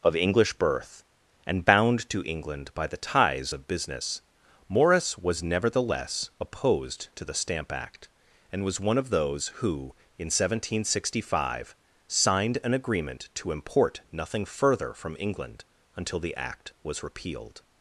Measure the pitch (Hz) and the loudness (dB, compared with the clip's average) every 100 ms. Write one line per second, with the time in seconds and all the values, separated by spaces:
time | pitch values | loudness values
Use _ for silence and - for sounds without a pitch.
0 | 87 80 92 107 104 - 85 65 - - | 2 4 4 4 4 2 0 0 -6 -20
1 | _ _ _ _ - 92 85 101 117 120 | _ _ _ _ -4 2 6 8 6 2
2 | - 101 - 80 73 71 69 - 78 - | 0 -6 -4 -6 -6 -8 -8 -6 -4 -6
3 | - 139 95 67 65 71 - 87 - 64 | 0 4 4 2 -6 -8 -4 -4 -4 -6
4 | - - _ _ _ _ _ 101 160 180 | -8 -10 _ _ _ _ _ 4 6 6
5 | - - 87 85 85 87 113 - 120 67 | 2 -2 0 0 0 2 2 2 0 -2
6 | 65 - - _ - - 131 82 65 - | -2 -8 -8 _ -10 0 2 2 0 -10
7 | - - 73 - - 85 76 69 62 - | -12 -12 -8 -6 -4 -4 -4 -8 -8 -16
8 | - _ _ _ _ 98 95 92 101 123 | -20 _ _ _ _ -2 -2 0 2 0
9 | 131 92 73 71 - - 113 73 65 - | 2 0 2 -2 -6 -2 -2 -2 -6 -14
10 | _ - 82 - 92 113 - 110 107 104 | _ -10 -4 0 0 0 -2 -2 0 -2
11 | - 113 - 82 67 60 60 - _ _ | -2 -4 0 -2 0 -6 -10 -18 _ _
12 | _ - - 95 110 123 120 131 131 101 | _ 0 4 4 2 0 0 -2 0 -2
13 | 73 65 - - 90 78 - - 104 - | -2 -8 -12 -8 -6 -6 0 2 2 0
14 | _ 82 78 113 98 - 139 123 62 - | _ -8 -4 -4 -6 2 2 2 -2 -6
15 | - 78 101 87 64 57 - _ _ - | -10 -4 -4 -4 -8 -12 -20 _ _ -10
16 | 90 90 82 - 64 - - _ 76 73 | -6 -4 -4 -6 -8 -10 -18 _ -8 -8
17 | - - 95 65 55 - _ _ | -8 -10 -8 -8 -12 -18 _ _